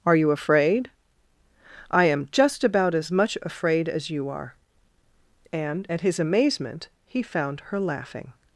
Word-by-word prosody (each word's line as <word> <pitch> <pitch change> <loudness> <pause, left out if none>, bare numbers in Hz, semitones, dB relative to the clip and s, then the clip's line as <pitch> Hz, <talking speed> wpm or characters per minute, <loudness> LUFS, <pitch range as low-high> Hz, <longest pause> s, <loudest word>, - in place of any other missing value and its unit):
"Are 170 -1 +7
you 155 -2 +4
afraid?" 150 - +3 1.0
"I 180 - +5
am 145 -3 +1
just 275 0 +3
about 195 -7 +3
as 160 +1 -2
much 200 +4 +2
afraid 165 -2 -1
as 160 -2 -4
you 140 -3 -5
are"; - - -10 1.0
and, 160 +4 -5
at 170 -1 -4
his 185 -3 0
amazement, 215 - 0 0.2
he 255 -1 -4
found 145 -8 -4
her 200 - -4
laughing. 170 -7 -6
170 Hz, 145 wpm, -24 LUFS, 155-195 Hz, 1.0 s, Are